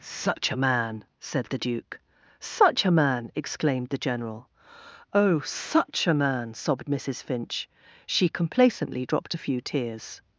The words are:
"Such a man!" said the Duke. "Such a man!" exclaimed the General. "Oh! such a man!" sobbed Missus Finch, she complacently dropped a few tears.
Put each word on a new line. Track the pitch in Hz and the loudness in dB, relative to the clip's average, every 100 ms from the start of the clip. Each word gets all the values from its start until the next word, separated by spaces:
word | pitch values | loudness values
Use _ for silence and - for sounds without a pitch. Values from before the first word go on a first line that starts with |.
"Such | - - 190 - - | -14 -4 -4 -2 -4
a | |
man!" | 131 131 123 113 110 - _ | 0 2 2 0 -6 -12 _
said | - 143 - | -6 -4 -2
the | 127 | -4
Duke. | 127 120 - - _ _ _ _ | -2 -4 -6 -18 _ _ _ _
"Such | - - 392 - | -14 4 4 6
a | 190 | 4
man!" | 165 143 123 117 | 6 6 2 -2
exclaimed | - 147 - 151 131 123 | -6 -6 -2 0 0 -2
the | 135 | -4
General. | 135 120 117 110 - _ - - - - - | -2 -2 -4 -8 -14 _ -20 -20 -20 -20 0
"Oh! | 202 202 160 | 2 4 2
such | - - - 311 - - 180 | 0 -10 0 2 2 -2 0
a | |
man!" | 151 143 127 117 | 2 2 0 -6
sobbed | - - 127 - | -6 -2 -2 -2
Missus | 139 - 127 | -4 -4 -8
Finch, | - 123 117 - - _ - - - | -4 -4 -4 -8 -10 _ -20 -20 -6
she | - 180 | 0 0
complacently | - 170 - 254 - - 127 | 0 -2 4 4 4 -6 -6
dropped | 127 156 - | -2 -2 -2
a | 170 | -6
few | - 127 | -2 -4
tears. | - 147 117 110 - - _ | -2 -4 -4 -8 -12 -18 _